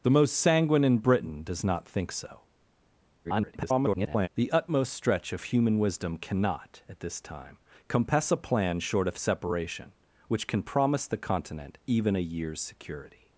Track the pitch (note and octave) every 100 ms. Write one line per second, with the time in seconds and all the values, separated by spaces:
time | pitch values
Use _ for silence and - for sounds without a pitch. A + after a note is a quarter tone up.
0 | B2 D3 C#3+ - E3+ D#3+ D#3+ D3+ C#3 A#2+
1 | A2+ B2 E2 D2+ E2 F2 G2 E2+ - G2+
2 | F2 - - - _ _ _ _ _ _
3 | _ _ E2+ G2+ G2+ - - C3 C3+ F#2+
4 | G2 G#2+ F#2 - A#2+ E3 - C#3+ C3+ -
5 | - F#2 - F2+ - B2 A#2 G#2+ G#2 F2
6 | F2 E2 - F#2+ G2+ D#2 - - - F#2
7 | E2+ - - D2 C2+ D2 _ - _ B2
8 | A#2 D3+ - E3 - A#2 F#2 F2 - G#2
9 | F#2 - - F#2 F2 F2 E2 - - _
10 | _ _ _ A2 - G#2+ - C#3+ C#3 C#3+
11 | - A2+ - F#2 - D#2 C#2+ - - A#2
12 | G#2+ G2 E2+ E2 D#2+ D#2 - - - D2
13 | C#2 - _